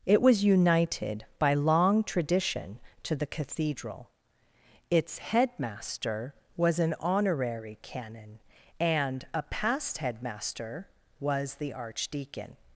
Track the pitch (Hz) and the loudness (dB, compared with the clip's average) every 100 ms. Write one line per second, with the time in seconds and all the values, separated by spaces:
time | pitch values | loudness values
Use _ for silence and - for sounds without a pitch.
0 | - 202 254 214 202 190 175 165 170 - | 6 6 8 6 6 6 6 4 2 -2
1 | 107 107 - _ 147 143 147 160 185 214 | -4 -6 -10 _ 2 4 4 4 4 2
2 | 214 185 151 185 - - 87 113 - - | 0 -2 0 0 0 -6 -8 -14 -18 -16
3 | - 143 147 - 139 - 156 139 113 98 | -4 -4 -2 -4 -6 -2 -2 -2 -8 -12
4 | - _ _ _ _ _ _ _ _ 170 | -16 _ _ _ _ _ _ _ _ 0
5 | 156 - - 226 254 - 120 104 - - | 0 -12 0 2 2 0 -6 -6 -10 -6
6 | 113 110 131 - _ - 170 165 165 165 | -4 -4 -6 -12 _ 0 0 2 0 0
7 | 170 190 202 147 123 117 110 107 - 131 | 0 2 2 0 0 -2 -8 -14 -10 -10
8 | 113 113 107 107 _ _ - - 170 160 | -10 -14 -16 -20 _ _ -20 -2 0 2
9 | 139 131 - - - - 214 269 - - | 0 -4 -6 -6 -6 -4 -2 -2 -4 -4
10 | 139 113 123 107 - - 113 139 196 _ | -4 -4 -8 -6 -8 -8 -10 -10 -12 _
11 | _ _ 139 139 139 - 147 117 117 - | _ _ -2 -2 -4 -6 -8 -6 -8 -8
12 | - 147 139 - 98 - - | -6 -6 -6 -10 -12 -16 -20